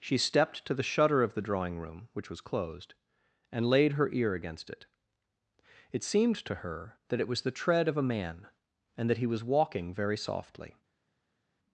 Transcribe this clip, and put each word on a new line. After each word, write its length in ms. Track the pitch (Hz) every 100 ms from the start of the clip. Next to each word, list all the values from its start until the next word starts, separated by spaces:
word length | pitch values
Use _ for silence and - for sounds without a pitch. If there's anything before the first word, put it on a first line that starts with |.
She 160 | - 131
stepped 480 | - 143 143 -
to 80 | -
the 160 | 135 -
shutter 320 | - 151 143
of 140 | 113
the 80 | 110
drawing 340 | 107 98 90 85
room, 320 | 80 82 113
which 160 | 107 -
was 100 | 85
closed, 560 | - 120 82 78 - - _ _ _ _ _
and 180 | 117 120
laid 240 | 131 147
her 160 | 143 143
ear 200 | 127 113
against 360 | 90 87 80 -
it. 160 | - - _ _ _ _ _ _ _ _ - _
It 140 | 120
seemed 320 | - 208 233 -
to 180 | -
her 420 | 92 87 80 101 - _
that 100 | 117
it 80 | 113
was 140 | 120
the 180 | 127 -
tread 300 | - 170 160
of 80 | 147
a 60 |
man, 440 | 131 113 87 82 101 _ _ _ _ -
and 120 | 117
that 80 | 113
he 100 | 120
was 160 | 113
walking 500 | 117 139 156 98 87
very 240 | 92 104 104
softly. 600 | - 92 - - 78 _ _ _ _ _ _ _ _ _ _